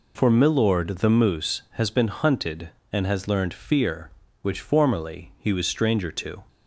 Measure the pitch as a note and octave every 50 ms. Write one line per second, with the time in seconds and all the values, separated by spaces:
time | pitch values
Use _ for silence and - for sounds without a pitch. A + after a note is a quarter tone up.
0 | _ _ _ - C3+ B2 A#2 A#2 C3+ D#3 D#3+ C#3 A2+ G2+ F#2 F2 E2+ F2 F#2+ F2
1 | - A2 A2+ A#2 A#2+ G#2 F2 D#2+ D#2+ - - - - _ - - A2+ G2+ - B2+
2 | A#2 G#2 - - - D#3 C#3 - - E2 D#2 D#2+ E2+ E2 _ _ _ _ - G#2
3 | F#2+ F#2 G2+ F#2+ F#2 G2+ G#2 G2 F#2+ F2+ - - - - D#3 C#3+ B2 F2+ D#2+ E2
4 | E2 - - - _ _ _ _ - G2+ F#2 - - - D3 D#3 D3+ C#3 A2 E2+
5 | D#2+ D#2+ D#2+ E2 E2+ - - _ _ A2 G2 F#2 F2 - - - A2+ A2 A2+ G#2+
6 | F#2 E2 - - - E2 E2 F2+ - _ _ _ _